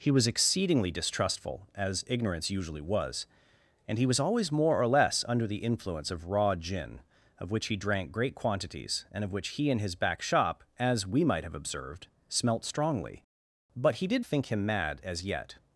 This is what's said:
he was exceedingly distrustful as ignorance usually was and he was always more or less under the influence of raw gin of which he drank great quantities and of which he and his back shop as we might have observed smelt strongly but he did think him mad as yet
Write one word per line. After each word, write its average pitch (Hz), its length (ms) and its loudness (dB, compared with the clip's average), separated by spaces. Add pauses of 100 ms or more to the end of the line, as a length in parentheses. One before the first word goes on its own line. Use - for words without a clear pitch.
he - 80 2
was 135 160 6
exceedingly 135 640 2
distrustful - 840 -2
as 98 320 -2
ignorance 113 420 -2
usually 80 320 -4
was 78 460 -2 (600)
and 110 120 -2
he 127 80 4
was 127 120 4
always 185 320 0
more 151 300 4
or 120 60 4
less 127 400 4
under 117 180 2
the 104 180 -4
influence 98 460 -2
of 82 160 -6
raw 101 300 4
gin 82 460 -6 (360)
of 92 140 -6
which 110 160 0
he 110 80 0
drank 98 360 -2
great 120 220 -2
quantities - 760 -4
and 104 120 -4
of 95 80 -4
which 95 180 -4
he 147 200 0
and 123 100 2
his 101 140 -2
back 90 300 0
shop 113 400 2 (160)
as 123 260 2
we 113 180 2
might 92 200 2
have 80 100 -10
observed 71 540 -8 (220)
smelt 117 360 0
strongly 147 560 -2 (540)
but 131 220 4
he 190 100 -2
did 240 180 0
think - 280 0
him 104 160 0
mad 80 340 -2
as 90 220 -6
yet 82 320 -4 (200)